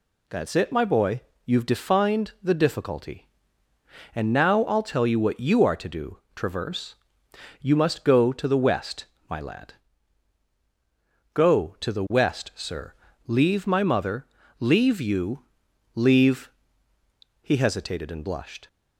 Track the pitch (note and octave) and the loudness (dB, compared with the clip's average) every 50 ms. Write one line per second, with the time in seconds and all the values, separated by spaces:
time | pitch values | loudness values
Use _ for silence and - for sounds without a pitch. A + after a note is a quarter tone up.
0 | _ _ _ _ _ _ - F2+ D#2+ - - D#3+ G3+ - C4+ A#3+ A#3+ G3+ D#3+ A2+ | _ _ _ _ _ _ -10 -10 -10 -2 0 0 0 2 0 -2 0 2 2 2
1 | G#2 F#2+ G#2+ B2 _ _ _ _ _ - B2 A#2+ A#2 A#2+ A#2+ - - - F#3+ G3 | 2 2 -2 -4 _ _ _ _ _ 0 0 0 2 0 -2 -2 0 0 2 2
2 | G3+ G#3 G#3+ A3+ G#3+ - - _ - F3+ F3+ D#3 D#3 C#3 - - - - D#2+ D2+ | 2 2 0 -2 -4 -6 -10 _ -4 -2 0 2 2 0 0 -4 -8 -8 -10 -10
3 | - - C2+ - _ _ _ _ _ _ _ _ _ _ _ _ _ _ - - | -10 -14 -16 -16 _ _ _ _ _ _ _ _ _ _ _ _ _ _ -20 -20
4 | - - _ A#2 A2 A2 A2+ C#3 D#3 F3+ G3+ A3 A3 - G#3 G#3+ G#3+ - - C3+ | -20 -10 _ -4 -2 0 2 2 2 2 2 2 0 0 -2 -2 -4 -2 -2 0
5 | A#2+ A#2+ A2+ A2+ A2 G#2 - - A#2+ D3 G#3+ B3 F3+ G2+ E2 - - E2 E2 D#2+ | 0 2 2 2 0 0 -2 -2 -2 0 4 4 4 2 2 -2 -8 -10 -8 -8
6 | D2 - - _ _ _ _ - - - F2 F2+ - - F3+ - - - - _ | -10 -10 -14 _ _ _ _ -6 -6 -4 -4 -6 -6 -6 -8 -10 -12 -14 -20 _
7 | _ _ _ _ _ _ - - - - - _ - C3 D3 D3+ D3+ C#3 - - | _ _ _ _ _ _ -20 -20 -20 -20 -20 _ 0 2 2 2 2 0 -2 0
8 | _ D3 C3 B2 A#2 B2 C3+ - - C3+ C3+ C3+ B2+ B2+ G2 - - - - - | _ 4 6 6 6 4 0 -4 -2 0 0 2 2 2 0 0 -4 -12 -14 -16
9 | - _ _ _ _ _ E2 D#2 C#2+ C2 G1+ - G#1 - - _ _ _ _ _ | -16 _ _ _ _ _ -10 -8 -8 -12 -12 -14 -18 -20 -20 _ _ _ _ _
10 | _ _ _ _ _ _ _ _ _ _ _ _ _ _ _ _ _ _ _ _ | _ _ _ _ _ _ _ _ _ _ _ _ _ _ _ _ _ _ _ _
11 | _ _ _ _ _ _ _ - D#3 F3 D#3+ A2 E2 D#2 - _ - B2 G#2 G#2 | _ _ _ _ _ _ _ 2 4 4 4 2 0 -4 -10 _ -6 -4 -4 -4
12 | F#2+ - A2 B2+ A#2+ F#2 - - - - _ - - - F2+ D2 B1+ - _ _ | -4 0 2 2 2 2 -2 -8 -16 -16 _ -14 -12 -10 -10 -10 -10 -14 _ _
13 | _ _ _ _ _ - A#2 B2+ C#3+ F3 G3 G3+ - G3 F#3 F#3+ G#3 F3+ B2 G#2 | _ _ _ _ _ -2 2 2 2 2 0 -2 -2 -2 -2 0 0 0 0 0
14 | F2 F#2+ G2+ B2+ - _ _ _ _ _ _ _ A#2+ A#2 D3+ G#3+ B3 C4 A#3 F#3 | -2 -4 -6 -6 -10 _ _ _ _ _ _ _ 0 2 2 4 4 2 0 0
15 | B2+ G#2 G2+ F#2+ F2 F#2+ B2+ - _ _ _ _ _ _ _ _ _ _ _ A2+ | -2 -2 0 0 -2 -4 -6 -10 _ _ _ _ _ _ _ _ _ _ _ 0
16 | A#2 C3 C3 C3 C3 C3 B2+ - - - _ _ _ _ _ _ _ _ _ _ | 4 4 6 6 6 4 2 0 -8 -20 _ _ _ _ _ _ _ _ _ _
17 | _ _ _ _ _ _ _ _ _ - D3+ B2 C3 A2 - G2+ - - F#2 D#2+ | _ _ _ _ _ _ _ _ _ -2 0 2 2 0 0 -2 -8 -6 -8 -8
18 | D#2 D2+ E2+ D#2 D2+ F#2 F2 C#2+ - - - - - _ _ _ _ _ _ | -8 -10 -10 -10 -8 -8 -8 -8 -10 -14 -20 -20 -20 _ _ _ _ _ _